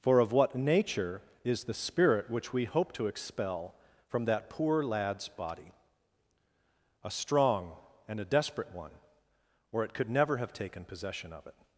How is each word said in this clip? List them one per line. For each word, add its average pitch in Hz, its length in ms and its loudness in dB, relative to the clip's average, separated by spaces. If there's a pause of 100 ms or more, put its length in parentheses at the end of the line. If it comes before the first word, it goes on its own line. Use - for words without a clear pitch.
For 131 180 6
of 110 120 4
what 131 240 4
nature 131 640 0 (220)
is 120 220 0
the - 80 -6
spirit 135 560 2
which 117 220 -4
we 127 140 0
hope 160 280 -2
to 110 140 -2
expel 95 680 -6 (320)
from 117 180 -2
that 110 240 0
poor 156 340 0
lad's 101 440 -2
body? 80 440 -10 (1300)
A 104 80 -8
strong 110 640 2 (320)
and 107 120 -6
a 101 60 -6
desperate 135 460 0
one, 85 200 -12 (800)
or 113 120 -2
it 107 100 -6
could 117 160 -4
never 143 280 2
have 120 160 -6
taken 92 320 -10
possession 90 480 -10
of 76 140 -16
it. 73 80 -20 (240)